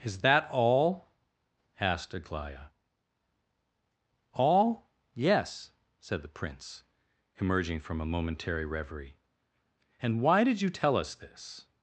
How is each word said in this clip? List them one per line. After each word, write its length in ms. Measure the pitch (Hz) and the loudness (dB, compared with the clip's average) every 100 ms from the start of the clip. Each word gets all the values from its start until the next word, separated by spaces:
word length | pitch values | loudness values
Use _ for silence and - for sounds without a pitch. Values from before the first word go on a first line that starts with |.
"Is 200 | 117 95 | -6 0
that 280 | 131 147 - | 4 4 4
all?" 600 | 131 117 127 165 185 _ _ _ _ _ _ _ - | 2 4 6 4 0 _ _ _ _ _ _ _ -4
asked 340 | 98 85 - | -2 -2 -6
Aglaya. 560 | 92 87 78 73 69 73 _ _ _ _ _ _ _ _ _ _ _ _ _ _ _ _ | -12 -8 -8 -8 -12 -18 _ _ _ _ _ _ _ _ _ _ _ _ _ _ _ _
"All? 560 | - 135 185 226 226 _ _ _ | 0 4 4 4 0 _ _ _
Yes," 600 | 117 147 196 87 - - _ _ _ | -2 2 2 -2 -12 -18 _ _ _
said 240 | - 90 | -8 -6
the 80 | 76 | -6
prince, 540 | - 85 69 - - _ _ _ _ _ - | -8 -8 -8 -16 -18 _ _ _ _ _ -4
emerging 400 | 95 92 82 82 | 0 2 0 -6
from 200 | - 80 | -4 -6
a 40 | |
momentary 600 | 80 85 82 80 - 82 | -2 -2 -2 -4 -4 -4
reverie. 520 | 76 78 73 78 69 - _ _ _ _ _ _ _ _ | -4 -6 -8 -12 -14 -20 _ _ _ _ _ _ _ _
"And 200 | 120 113 | -4 0
why 240 | 139 190 | 4 4
did 160 | 240 214 | 4 2
you 80 | 190 | -2
tell 260 | - 147 | 0 0
us 200 | 117 80 | 2 -2
this?" 520 | - - - - - - _ | -10 -18 -18 -18 -18 -20 _